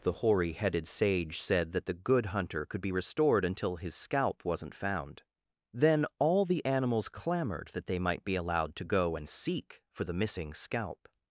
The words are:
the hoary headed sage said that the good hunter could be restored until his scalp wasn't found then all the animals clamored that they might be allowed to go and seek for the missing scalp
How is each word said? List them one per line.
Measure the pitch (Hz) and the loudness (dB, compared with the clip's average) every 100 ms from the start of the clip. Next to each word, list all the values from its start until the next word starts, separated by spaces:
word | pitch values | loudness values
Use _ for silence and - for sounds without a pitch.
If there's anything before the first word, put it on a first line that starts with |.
the | 90 | -2
hoary | 85 113 98 85 | 0 2 4 2
headed | 78 104 85 80 | 0 0 0 -4
sage | - 104 95 82 76 | 0 2 2 0 -6
said | - 92 82 | 2 2 2
that | 90 | -2
the | - | -2
good | 90 92 131 104 | -6 2 2 2
hunter | 98 90 80 | -4 -2 -4
could | 76 98 | -4 -4
be | 95 | -2
restored | 92 - - 156 110 | -2 -2 0 4 4
until | 90 95 98 | 2 0 -2
his | 87 85 | -2 -6
scalp | - - 139 120 - | -6 -2 0 0 0
wasn't | 87 82 73 | -2 -2 -4
found | - 98 92 71 71 _ _ _ _ _ | -6 -4 -4 -6 -14 _ _ _ _ _
then | 117 156 151 147 _ | 2 4 4 0 _
all | 151 190 | 2 4
the | 185 180 | 2 0
animals | 135 135 127 113 104 | 2 2 2 0 -2
clamored | - 165 175 139 80 - | -6 -2 -2 -2 -4 -6
that | 90 | -8
they | - 92 | -2 0
might | 90 87 | 0 0
be | - | -2
allowed | 92 85 85 78 - | -2 0 0 0 -4
to | |
go | 80 98 87 | 0 2 2
and | 78 76 | 0 -4
seek | - - 180 - - _ | -4 -2 -4 -6 -20 _
for | - | -8
the | 87 | -4
missing | 87 110 - 76 | 0 0 -2 -6
scalp | 76 - 120 98 - - _ _ | -8 -6 -4 -4 -8 -16 _ _